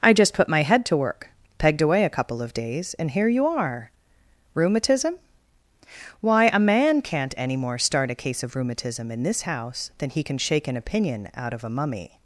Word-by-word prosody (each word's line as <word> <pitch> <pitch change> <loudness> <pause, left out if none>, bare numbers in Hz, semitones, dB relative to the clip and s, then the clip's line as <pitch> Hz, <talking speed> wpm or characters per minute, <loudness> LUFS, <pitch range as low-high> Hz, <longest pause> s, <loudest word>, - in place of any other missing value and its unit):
I 225 - +10
just 205 -2 +6
put 195 -1 +2
my 155 -1 +4
head 240 - +4
to 165 - +2
work, 140 - -4 0.3
pegged 155 0 +3
away 170 +7 +4
a 190 - +2
couple 120 -4 -4
of 120 0 -8
days, 120 +11 -5
and 160 -2 -3
here 205 +7 +1
you 250 +5 +3
are! 120 - -2 0.6
Rheumatism? 240 - +2 1.1
Why 225 +1 +6
a 200 - +3
man 255 +9 +4
can't 140 - -4
any 130 +1 -3
more 125 -2 -4
start 135 +2 +2
a 120 - -4
case 125 +1 -5
of 125 0 -9
rheumatism 120 -2 -5
in 115 +1 -7
this 220 - -1
house 125 -7 -6
than 145 - -4
he 155 +4 -3
can 140 -2 -5
shake 150 +3 0
an 130 -2 -3
opinion 120 - -3
out 120 -1 -6
of 120 0 -10
a 115 - -7
mummy! 120 - -5
150 Hz, 205 wpm, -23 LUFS, -, 1.1 s, I